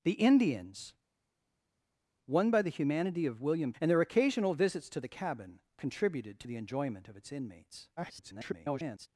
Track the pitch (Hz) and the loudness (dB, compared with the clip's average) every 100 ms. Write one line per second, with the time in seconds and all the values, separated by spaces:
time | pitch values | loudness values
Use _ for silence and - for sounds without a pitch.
0 | 165 - 220 269 208 110 90 98 - _ | 0 4 8 8 6 0 -8 -14 -16 _
1 | _ _ _ _ _ _ _ _ _ _ | _ _ _ _ _ _ _ _ _ _
2 | _ _ - 151 214 220 185 - 143 151 | _ _ 0 2 4 4 2 0 0 2
3 | 185 175 156 113 139 165 139 - 160 165 | 0 0 -2 -2 -2 0 -2 0 2 4
4 | 165 226 269 247 190 151 190 175 - - | 4 2 2 2 0 2 0 0 -8 -10
5 | 135 - 185 127 92 90 _ _ 147 - | -10 -8 -6 -6 -12 -18 _ _ -8 0
6 | 202 147 107 98 123 117 104 131 139 98 | 0 0 -8 -12 -10 -8 -4 -4 -4 -6
7 | 92 101 - 143 120 85 - - - - | -12 -20 -12 -10 -10 -12 -20 -20 -16 -10
8 | 170 - - 98 - 165 156 135 156 101 | -10 -12 -16 -14 -10 -8 -6 -6 -6 -10
9 | - | -18